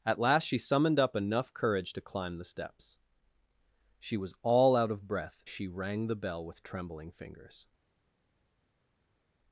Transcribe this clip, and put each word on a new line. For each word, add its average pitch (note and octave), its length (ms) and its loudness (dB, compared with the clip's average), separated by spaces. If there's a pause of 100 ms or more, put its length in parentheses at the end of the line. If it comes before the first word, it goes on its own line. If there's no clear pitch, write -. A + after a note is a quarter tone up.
At G#2+ 140 2
last C#3 260 4
she - 120 -2
summoned C#3+ 420 4
up C3 160 2
enough G#2 380 0
courage G2 400 0
to F#2+ 80 -8
climb F2+ 360 -6
the F2 80 -10
steps. - 520 -12 (1000)
She - 180 -4
was F#2+ 240 -4
all B2+ 340 6
out A#2 140 4
of G2+ 180 -4
breath F#2+ 400 -6
she G2 200 -6
rang G2+ 400 -4
the A2 80 0
bell F2+ 280 -6
with E2 200 -12
trembling E2+ 480 -8
fingers. - 560 -16 (1800)